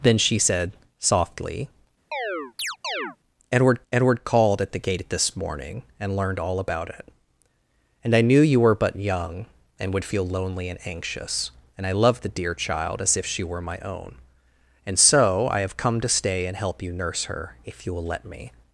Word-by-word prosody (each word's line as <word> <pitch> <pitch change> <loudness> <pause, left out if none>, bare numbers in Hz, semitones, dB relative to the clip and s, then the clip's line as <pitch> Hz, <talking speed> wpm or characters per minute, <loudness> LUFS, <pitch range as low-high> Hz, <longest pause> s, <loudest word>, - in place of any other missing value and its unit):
Then 120 -4 +6
she 110 +1 +4
said, 90 -2 +3 0.3
softly, - - 0 1.8
"Edward 125 0 +4
edward 125 -1 +3
called 110 -4 +3
at 100 - -3
the - - -7
gate 95 -1 -3
this - - +1
morning, - - -8 0.2
and 100 -1 -4
learned 95 0 -2
all 95 +3 -3
about 95 - -5
it; - - -17 0.9
and 115 0 +1
I 115 - +8
knew 130 +5 +7
you 140 -5 +6
were 115 -2 +6
but 95 - -1
young, 95 0 -4 0.3
and 95 - -5
would 95 -3 -1
feel 95 -4 -3
lonely 95 -1 -5
and 90 - -10
anxious, 85 -6 -4 0.3
and 95 - -6
I 95 - -2
love 120 +4 +4
the - - -6
dear 90 -3 -4
child - - -4
as - - +5
if - - -4
she - - -3
were 85 +1 -7
my 85 +1 -8
own, - - -11 0.7
and 95 -2 -5
so 95 -1 +8
I 100 - 0
have 95 -1 -5
come 115 -2 0
to 125 - -3
stay 95 -4 +2
and 90 +1 -6
help 95 -1 -6
you 90 -1 -7
nurse 90 -2 -3
her, - - -10
if - - -16
you 90 - -5
will 85 -1 -7
let 85 +1 -7
me." - - -15
95 Hz, 190 wpm, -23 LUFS, 90-115 Hz, 1.8 s, I